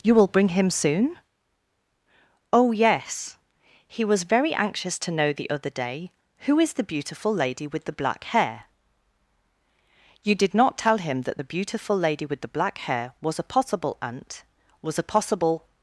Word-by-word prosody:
"You 230 Hz, +3 st, +6 dB
will 215 Hz, -3 st, +9 dB
bring 195 Hz, +1 st, +4 dB
him 190 Hz, +1 st, +3 dB
soon?" 185 Hz, -, +1 dB, 1.3 s
"Oh, 240 Hz, +1 st, +7 dB
yes. 225 Hz, 0 st, +1 dB, 0.5 s
He 230 Hz, -, -3 dB
was 210 Hz, -3 st, +2 dB
very 240 Hz, -, +3 dB
anxious 190 Hz, -3 st, -1 dB
to 175 Hz, -, -4 dB
know 150 Hz, -2 st, +2 dB
the -, -, -8 dB
other 145 Hz, -1 st, -3 dB
day 130 Hz, +7 st, -7 dB, 0.3 s
who 285 Hz, +3 st, +4 dB
is 325 Hz, -2 st, +3 dB
the 255 Hz, -, -2 dB
beautiful 160 Hz, +6 st, -4 dB
lady 150 Hz, -5 st, -2 dB
with 155 Hz, +1 st, -7 dB
the -, -, -5 dB
black -, -, -4 dB
hair." -, -, 0 dB, 1.6 s
"You 210 Hz, -1 st, +3 dB
did 195 Hz, -2 st, +2 dB
not 250 Hz, +5 st, +5 dB
tell 225 Hz, -1 st, +4 dB
him 135 Hz, -10 st, -4 dB
that -, -, -6 dB
the 145 Hz, -, -7 dB
beautiful 200 Hz, -, -3 dB
lady 155 Hz, -4 st, 0 dB
with 145 Hz, -1 st, -6 dB
the -, -, -10 dB
black 150 Hz, -, -2 dB
hair 125 Hz, -2 st, -4 dB
was 160 Hz, +1 st, -3 dB
a -, -, -2 dB
possible 260 Hz, -, -1 dB
aunt, -, -, -10 dB, 0.4 s
was 160 Hz, 0 st, -5 dB
a -, -, +1 dB
possible 175 Hz, -7 st, 0 dB
185 Hz, 170 wpm, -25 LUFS, 150-220 Hz, 1.6 s, will